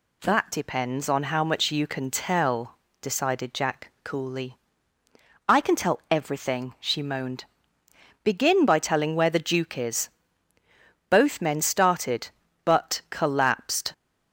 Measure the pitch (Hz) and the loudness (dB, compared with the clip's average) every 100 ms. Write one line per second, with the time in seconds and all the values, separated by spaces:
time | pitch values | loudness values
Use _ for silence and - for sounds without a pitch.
0 | _ _ - 202 - - - 131 123 131 | _ _ 0 0 0 -8 -4 -4 -4 -4
1 | 143 139 139 156 156 160 - 151 147 - | 0 -2 0 -2 0 0 0 -2 -2 -4
2 | 131 - - 180 143 117 120 _ _ _ | -6 -6 0 2 2 0 -6 _ _ _
3 | 135 - 135 127 123 - 135 - - _ | -8 -4 -2 -4 -6 -4 -4 -4 -20 _
4 | - 139 131 131 127 127 _ _ _ _ | -10 -6 -6 -8 -10 -12 _ _ _ _
5 | _ _ _ _ - 254 - 349 185 147 | _ _ _ _ 2 4 4 0 2 -2
6 | _ 156 - 139 - 127 127 - - - | _ -2 0 -6 -4 -4 -6 -10 -6 -4
7 | 143 135 127 127 - _ _ _ _ _ | -4 -4 -6 -8 -12 _ _ _ _ _
8 | - _ 214 185 285 381 254 156 - 156 | -20 _ -2 2 4 6 6 4 4 0
9 | 151 160 165 165 156 170 165 - 120 110 | 2 2 2 2 0 -2 -2 -4 -4 -4
10 | - _ _ _ _ _ _ _ _ _ | -6 _ _ _ _ _ _ _ _ _
11 | _ 190 285 - 165 151 - - 185 175 | _ 4 4 0 -4 -2 -2 4 2 2
12 | - 117 - _ _ _ - 165 - - | -2 -4 -6 _ _ _ 2 2 2 -8
13 | _ - 156 139 131 - - - - - | _ -2 -2 2 2 0 -4 -6 -6 -10
14 | _ _ _ | _ _ _